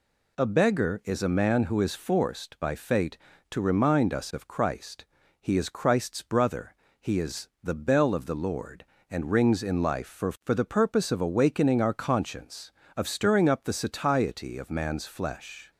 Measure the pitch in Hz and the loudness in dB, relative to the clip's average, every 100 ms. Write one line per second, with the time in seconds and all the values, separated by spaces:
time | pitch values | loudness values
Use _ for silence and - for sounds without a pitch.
0 | _ _ _ - 123 107 220 185 92 101 | _ _ _ -4 0 4 2 2 0 -2
1 | - 92 95 90 104 120 101 110 95 - | -4 -2 0 2 4 2 2 0 0 -2
2 | - 185 85 - - - 78 76 - 113 | -2 0 0 -4 -16 -6 -6 -6 -2 0
3 | 85 - - - _ - 95 92 135 151 | 0 -6 -20 -20 _ -2 2 4 4 4
4 | 107 69 - 76 - - 104 65 - - | 2 0 -6 -12 -10 -2 -2 -2 -14 -20
5 | - _ _ _ - 95 82 - 135 123 | -20 _ _ _ 0 0 0 -2 2 2
6 | - - - 117 123 64 - _ _ _ | 0 -12 -2 0 0 -2 -12 _ _ _
7 | - 98 78 - - _ 90 78 76 139 | -4 -2 -2 -8 -14 _ -6 -4 2 4
8 | 147 90 69 78 92 73 53 - - _ | 4 0 -4 -4 -2 -4 -8 -16 -20 _
9 | _ 90 76 110 120 101 101 90 85 67 | _ -6 0 4 4 2 0 0 0 -2
10 | 65 - 95 - - 113 117 208 220 220 | -8 -6 -6 -6 -2 -2 0 0 2 0
11 | - 104 87 95 143 - 143 123 113 - | -2 -2 0 2 2 4 2 4 0 -2
12 | - 120 92 64 - - - _ _ - | -2 -2 -2 -8 -16 -18 -18 _ _ -8
13 | 104 - 208 214 160 135 - - 110 - | -6 0 2 4 4 2 -2 -4 -6 -2
14 | 147 139 90 - 65 62 67 80 78 78 | 0 0 0 -4 -10 -10 -6 -4 -2 -4
15 | - - 87 69 - - - | -8 -6 -6 -6 -16 -20 -20